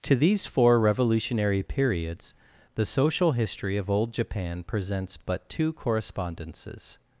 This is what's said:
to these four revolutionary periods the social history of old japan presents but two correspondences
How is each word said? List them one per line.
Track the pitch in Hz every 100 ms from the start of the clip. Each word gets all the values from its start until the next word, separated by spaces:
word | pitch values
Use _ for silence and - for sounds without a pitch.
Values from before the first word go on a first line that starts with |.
to | -
these | 127 156 208 -
four | - 120 120
revolutionary | 107 107 120 113 - 117 104 98
periods | 95 - 135 87 82 85 - - - - _
the | - 107
social | - 151 - 175
history | 120 110 - 98 101
of | 95
old | 101 117
japan | 117 113 104 87 87
presents | - 107 92 98 92 -
but | - 92 _
two | - 156
correspondences | 156 127 110 - - 87 82 80 - - - - - _ _